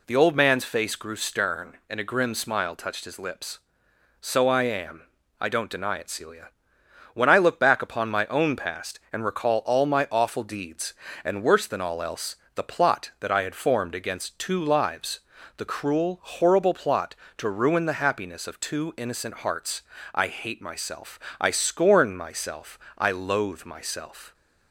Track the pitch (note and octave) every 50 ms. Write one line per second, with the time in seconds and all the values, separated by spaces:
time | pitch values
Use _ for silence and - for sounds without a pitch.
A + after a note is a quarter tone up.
0 | _ - A#2 C3 D#3 E3+ D3+ C#3 C#3+ C#3 C3 B2+ - - - A#2 A2 G2+ - -
1 | - G#2+ A2 G#2 - - - - G2+ F#2 E2+ E2 F2+ E2+ - - _ _ G#2+ G#2+
2 | G#2 - A#2 B2+ B2+ A#2+ A2+ - - A#2 A2+ G#2 F#2 E2+ E2 - - F#2+ - -
3 | - F2+ F2 - F#2+ F#2 D#2+ _ - - - - _ _ _ _ _ _ _ _
4 | _ _ _ _ - - - C3 B2+ B2+ B2+ B2+ B2 A#2+ A2 F#2+ E2+ D#2 D#2+ E2
5 | - _ _ _ _ _ _ _ G#2 G#2+ G#2+ A#2 A2 G2 - F2+ F#2+ G2+ G2 E2+
6 | - - - - E2 D#2+ E2 E2 E2 - _ _ _ _ _ _ _ _ _ -
7 | - - _ A2+ A#2+ C3+ E3+ G3+ F3 E3+ - _ B2+ C3+ B2+ - - - - A#2+
8 | A2+ A2 G#2+ G#2 G#2+ - B2+ C#3+ E3 D#3 C3 - - F2+ D#2+ E2+ - - - -
9 | _ _ - G#2+ A2+ G#2 - - - A#2+ A2+ A2 - A2 B2 C3 C#3 D3 C#3+ C#3
10 | C#3 - G#2+ A2+ A#2 A#2 - C3 A2+ G2+ G#2+ G2+ F#2 D#2+ D#2+ - - - - _
11 | - - - - - - G2+ G2+ G#2 C#3 G3 G#3 - - - F#2+ F#2 F2 E2 E2+
12 | E2+ E2 E2+ - - - - _ _ _ _ - - - - - F3 E3 - -
13 | - - _ _ - G2 G2 G2 F#2 F#2+ - - - D3 C3 A2 F#2 E2+ - F#2
14 | F#2 G2 F#2 F2+ - - _ _ - - F#3 F#3 D#3+ D3 D3 D3+ A#2+ E2+ E2 F2
15 | - - - - _ _ _ - - - _ - G#2+ - - - - C#3+ D3 D#3
16 | E3 F3 F#3 - - - - - F3 F3 F#3 G3 F#3 F#3 E3+ - - C#3+ C3 G2+
17 | F2 - - _ - - _ - - G#2+ G2 G#2 A#2 C#3+ E3+ E3+ E3 D#3+ C#3+ B2+
18 | C#3+ C#3+ C3+ - G2 F2 E2+ E2 - F2 - _ - - D#3 D3 D#3 E3 - -
19 | A#2+ A#2+ A#2+ - - A#2 - - - G#2 E2+ D#2+ _ - - - _ _ - -
20 | - - - - F#2+ - - - - A2+ A2+ - G2+ F2 D#2+ - - - F2 -
21 | - - - - - - - - - F#2+ F2+ - - - - - E3+ F#3+ G#3 F3+
22 | C#3+ G#2+ F#2 F2+ E2+ E2 E2 - - F2+ D#2 D2 - - - - - - - -
23 | G2 G2+ F#2+ F#2 F#2 F#2 G2 G#2 G#2 G2 F2 - - F2 D#2 D#2 - - - E2
24 | D#2+ - - - - - _ _ _ _ _ _ _ _